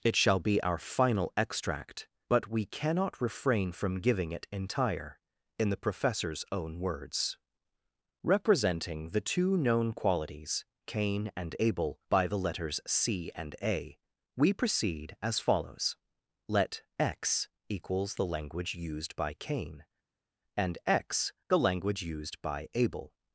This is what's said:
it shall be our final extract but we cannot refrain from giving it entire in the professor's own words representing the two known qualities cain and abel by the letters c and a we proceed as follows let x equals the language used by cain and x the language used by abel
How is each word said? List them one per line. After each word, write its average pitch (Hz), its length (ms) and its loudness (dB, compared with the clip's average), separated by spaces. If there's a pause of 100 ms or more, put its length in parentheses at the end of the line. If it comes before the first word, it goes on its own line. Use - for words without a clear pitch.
it 117 120 2
shall 98 240 6
be 101 220 2
our 90 180 0
final 117 580 2
extract - 680 -4 (200)
but 120 200 2
we 110 180 0
cannot 165 560 -2
refrain 110 500 0
from 92 300 -2
giving 92 300 2
it - 200 -8
entire 95 680 -2 (400)
in 107 100 2
the 98 80 2
professor's 101 760 -2
own 85 280 -4
words 76 580 -4 (880)
representing 90 840 2
the 104 120 0
two 185 360 0
known 117 360 2
qualities 78 720 -2 (220)
cain 104 480 0
and 85 220 -6
abel 85 420 0 (120)
by 92 160 4
the 98 100 -2
letters 85 480 -2
c 90 500 -2
and 78 280 -8
a 78 340 -2 (380)
we 160 180 4
proceed 85 680 -2
as 113 160 -2
follows - 580 0 (500)
let - 360 0 (160)
x - 500 -2 (180)
equals 95 500 -2
the 98 100 0
language 82 500 -4
used 78 400 -6
by 76 200 -2
cain 80 500 -6 (720)
and 90 280 0
x - 460 0 (160)
the 185 120 4
language 95 420 2
used 78 400 -6
by 73 320 -4
abel 113 420 0 (200)